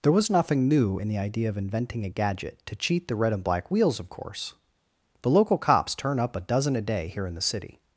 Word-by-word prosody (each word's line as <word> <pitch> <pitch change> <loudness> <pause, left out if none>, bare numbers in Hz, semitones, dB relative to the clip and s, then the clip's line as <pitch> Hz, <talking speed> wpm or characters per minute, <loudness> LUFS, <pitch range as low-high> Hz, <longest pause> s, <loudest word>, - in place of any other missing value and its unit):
There 145 - +6
was 210 +5 +4
nothing 155 -8 +3
new 125 -10 +3
in 100 +3 -4
the 105 - -2
idea 105 +3 -2
of 105 - -5
inventing 110 +3 -4
a - - -5
gadget 100 0 -4
to 105 - -9
cheat 175 +8 -1
the 120 - -2
red 115 +1 +2
and 100 -3 -3
black 90 - -2
wheels, 190 - +3
of 90 - -12
course; - - -9 0.7
the 120 - +1
local 200 +3 +5
cops - - +3
turn 135 -1 -2
up 120 -2 -2
a - - -3
dozen 130 +9 0
a 115 - -1
day 105 -6 -3
here 100 -2 -6
in 85 - -9
the 85 - -9
city. - - -2
115 Hz, 250 wpm, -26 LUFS, 100-145 Hz, 0.7 s, There